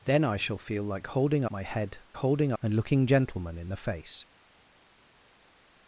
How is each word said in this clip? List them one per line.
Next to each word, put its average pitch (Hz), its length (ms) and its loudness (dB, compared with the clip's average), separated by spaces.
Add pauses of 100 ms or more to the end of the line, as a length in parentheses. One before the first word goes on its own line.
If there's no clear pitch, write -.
Then 147 180 4
I 110 140 2
shall 101 200 -2
feel 104 260 -4
like 98 240 -6
holding 143 420 2
my 98 140 -6
head 104 340 -4 (160)
holding, 139 380 2 (120)
and 107 100 2
looking 131 320 4
gentlemen 107 520 2
in 85 120 -10
the 95 80 -6
face." - 500 -8 (1600)